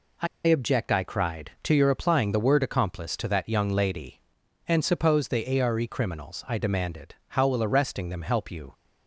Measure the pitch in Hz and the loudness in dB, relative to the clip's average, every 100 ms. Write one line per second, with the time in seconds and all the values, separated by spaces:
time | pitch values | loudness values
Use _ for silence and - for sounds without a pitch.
0 | _ _ 170 _ 165 156 123 127 - 101 | _ _ -8 _ 2 4 4 0 2 0
1 | 90 107 87 80 76 - - 151 139 135 | 0 -2 -2 -2 -14 -14 0 4 4 2
2 | - 160 104 107 117 147 120 135 101 - | 2 2 2 2 2 2 2 0 -2 -4
3 | 82 - 98 98 101 107 101 98 98 85 | -8 -6 -2 -2 0 0 2 2 0 -2
4 | 65 - _ _ _ _ - 165 - 175 | -10 -16 _ _ _ _ 0 0 2 2
5 | 165 151 135 120 117 135 123 113 117 - | 4 2 0 -4 0 0 2 0 -2 -2
6 | 104 80 73 - - 117 101 98 90 78 | -2 -4 -10 -12 -6 -2 0 0 -2 -6
7 | 71 - _ - 135 127 110 135 139 - | -14 -20 _ 0 0 2 2 0 0 -4
8 | 87 87 80 117 - 82 69 - _ _ | -6 -6 -2 -2 -4 -10 -12 -16 _ _